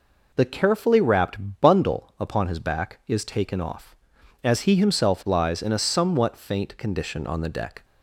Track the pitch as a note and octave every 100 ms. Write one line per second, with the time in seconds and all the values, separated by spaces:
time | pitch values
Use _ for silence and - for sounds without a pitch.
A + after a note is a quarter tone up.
0 | _ _ _ - B2+ - G3 G#3+ A#3 A3+
1 | C#3+ G2 F2+ - G2+ G2 D3 G3 G#2 B1
2 | - _ G2+ A2 F2+ E2 E2 D#2 E2 -
3 | - A2 - - G2 F#2 E2 - - _
4 | _ _ - _ B2 A#2 - F#3+ G#3 -
5 | G#2 F#2 G2+ F2+ E2 E2+ A2 G#2+ - -
6 | F3+ D#3 A#2 - - G2 G2+ - A2 E2+
7 | - D#2+ D2+ E2 D#2+ C2+ A#1 - _ _